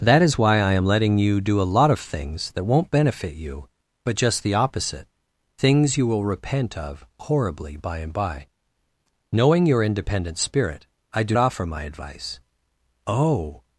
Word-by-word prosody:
That 145 +10 +7
is 155 -6 +4
why 110 -2 +4
I 95 -2 +2
am 95 -1 +2
letting 105 +1 +3
you 100 0 +2
do 100 0 +1
a - - +2
lot 90 0 +4
of - - +1
things 75 +3 -8
that 90 - -5
won't 145 - +2
benefit 140 - 0
you, 70 -2 -12 0.4
but 120 - -2
just 120 +1 +1
the 105 - -1
opposite 130 +6 -2 0.5
things 140 +1 +4
you 130 -3 +2
will 110 -3 -1
repent 105 +5 -4
of 75 -3 -11
horribly 115 - -3
by 80 +3 -8
and 80 0 -10
by. 80 -8 -5 0.8
Knowing 150 +11 +4
your 130 -8 +3
independent 100 -5 -3
spirit, - - -2 0.3
I 110 - 0
do 110 0 -2
offer 120 -7 +1
my 80 -2 -8
advice" 75 -5 -11 0.7
"Oh!" 135 - -1
105 Hz, 170 wpm, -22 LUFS, 80-125 Hz, 0.8 s, That